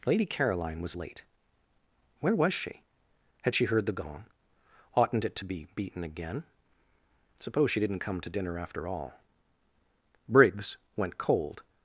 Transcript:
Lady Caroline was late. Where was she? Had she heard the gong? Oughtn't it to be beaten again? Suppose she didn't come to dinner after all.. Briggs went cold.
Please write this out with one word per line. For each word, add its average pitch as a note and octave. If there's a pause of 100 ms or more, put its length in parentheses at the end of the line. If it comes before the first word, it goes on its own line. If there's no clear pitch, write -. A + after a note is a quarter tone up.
Lady D3+
Caroline E2+
was F2
late. - (960)
Where G3
was F3+
she? - (580)
Had B2
she B2
heard G#2+
the G2+
gong? D#2+ (680)
Oughtn't A2+
it -
to -
be F2
beaten F#2
again? E2 (960)
Suppose C#3
she A2
didn't G2+
come F#2
to E2+
dinner F2
after E2
all.. F2 (1120)
Briggs A2 (220)
went F#2+
cold. E2+ (220)